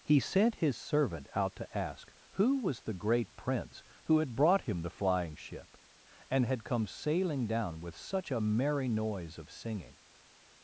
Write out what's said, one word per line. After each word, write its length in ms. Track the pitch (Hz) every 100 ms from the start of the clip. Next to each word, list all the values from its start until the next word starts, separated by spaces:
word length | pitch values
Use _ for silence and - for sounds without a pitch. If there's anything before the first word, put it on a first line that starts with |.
He 160 | - 147
sent 360 | - 185 226
his 220 | - 156 127
servant 520 | - 151 127 82 69
out 200 | 107 95 -
to 200 | - 104
ask 360 | 87 73 - - -
who 280 | - 226 269
was 220 | 220 127
the 120 | -
great 420 | 95 104 120 110
prince 480 | - - 127 69 - - -
who 120 | - 156
had 180 | 147
brought 280 | 117 156 196
him 180 | - 90
the 80 | 82
flying 460 | - 95 92 85
ship, 420 | 76 - 78 - - - - - - -
and 160 | 135
had 200 | 117 131
come 240 | - 120 107
sailing 580 | - 151 165 190 139
down 340 | 113 113 95 80
with 140 | 85
such 360 | - - 190 -
a 100 | 123
merry 480 | 107 107 139 147 131
noise 480 | 110 110 101 82 78
of 140 | 76
singing. 460 | - 117 107 64 - - - - - - -